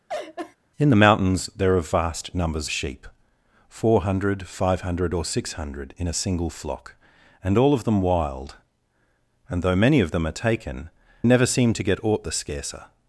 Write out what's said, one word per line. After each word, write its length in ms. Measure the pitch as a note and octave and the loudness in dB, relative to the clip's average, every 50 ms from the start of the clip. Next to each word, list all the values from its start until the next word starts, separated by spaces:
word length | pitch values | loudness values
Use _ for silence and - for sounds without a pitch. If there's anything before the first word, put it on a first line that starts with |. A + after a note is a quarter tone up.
| _ _ - - - D#4+ - - E4 - _ _ _ _ _ | _ _ -8 -8 -8 -10 -12 -12 -14 -14 _ _ _ _ _
In 140 | - D3 D3 | 0 2 4
the 60 | B2 | 6
mountains 520 | G2+ G#2+ G#2 G#2+ F#2 F#2+ F#2 F#2 F2 - - _ | 6 8 6 6 4 2 0 0 -2 -4 -8 _
there 220 | - G2 F#2 F#2 | -2 0 2 2
are 240 | F#2 E2 - - F2 | 2 0 0 -2 0
vast 340 | E2 E2+ D#2+ - - - - | 0 -2 -6 -8 -12 -8 -4
numbers 340 | F2+ F2 E2 D#2 D#2+ D2+ - | -4 -4 -2 -4 -6 -6 -6
sheep, 360 | - - - C#2+ C2 - - - - _ _ _ _ _ _ _ _ _ _ _ | -6 -6 -6 -8 -10 -12 -18 -20 -20 _ _ _ _ _ _ _ _ _ _ _
four 320 | - - - A2 A2+ G2+ | -12 -2 2 2 2 4
hundred, 460 | D#2 G2+ F#2+ G2 G2 G2+ G2+ G2 F2+ - | 2 0 -2 0 0 -2 -2 -2 -6 -14
five 320 | - - G2 F#2 F#2 E2+ | -4 -2 0 0 0 0
hundred, 320 | - F2+ F2 E2+ F2+ E2 | -2 -6 -2 -2 -2 -2
or 100 | F2 E2+ | -2 -4
six 320 | E2 - - B2 - - - | -4 -4 -6 -6 -6 -6 -10
hundred 400 | - D#2 C#2+ C#2 C#2+ C2+ C2 - - | -10 -10 -10 -10 -12 -14 -14 -8 -6
in 100 | F2 E2+ | -6 -4
a 60 | D#2 | -4
single 340 | - - G2+ F#2 E2 E2+ D#2+ | -4 -4 -2 -2 -2 -2 -4
flock, 480 | - - - D2 C2+ - _ - - _ _ _ _ _ _ _ _ _ - | -6 -8 -10 -10 -10 -10 _ -20 -20 _ _ _ _ _ _ _ _ _ -2
and 140 | F#2 G2 A2+ | 2 4 4
all 160 | C3 C#3+ D3 | 4 4 4
of 100 | A#2+ - | 2 2
them 160 | - G#2+ G2 | 0 0 2
wild; 560 | F#2 F2+ F2+ E2+ D#2 C#2+ C2+ C2 C2+ C#2 - - _ _ _ _ _ _ _ _ _ _ _ _ _ _ _ _ _ - | 2 2 2 2 0 -2 -6 -10 -12 -14 -16 -20 _ _ _ _ _ _ _ _ _ _ _ _ _ _ _ _ _ -6
and 120 | F2 F2+ | -6 -2
though 140 | F2 F#2 F#2 | 0 2 2
many 240 | F#2 A2 C3 D#3+ C#3 | 4 4 6 6 4
of 120 | F#2 D#2 | 2 2
them 140 | - F2 E2 | 0 -2 -2
are 60 | D#2 | -2
taken, 560 | D#2 - - A2+ A#2 A#2 - - C2 C2 D2 - _ _ _ _ _ _ - | -4 -2 -2 -2 -2 -2 -4 -10 -10 -10 -14 -16 _ _ _ _ _ _ 4
never 220 | A#2 B2+ B2 B2+ | 4 6 6 4
seem 260 | A#2+ - C3+ B2 A#2 G#2 | 2 2 2 2 2 2
to 100 | - F#2 | 0 0
get 200 | G2+ F#2 - - | 0 -2 0 0
aught 200 | A2 G#2+ - - | -2 -2 -2 -2
the 80 | F2+ | -6
scarcer. 540 | - - - - D2 C#2+ - - - - - _ _ _ _ | -8 -8 -8 -8 -10 -8 -10 -10 -14 -14 -18 _ _ _ _